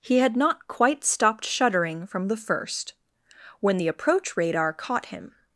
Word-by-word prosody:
He 255 - +2
had 255 -2 +3
not 310 +6 +1
quite 275 +5 +2
stopped 220 -1 +3
shuddering 175 -8 0
from 190 0 -5
the 225 - -1
first 220 +1 -4 0.7
when 200 -3 +2
the 170 -2 -1
approach 315 - 0
radar 165 -2 0
caught 245 +6 -4
him. - - -14
220 Hz, 160 wpm, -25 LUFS, 175-255 Hz, 0.7 s, had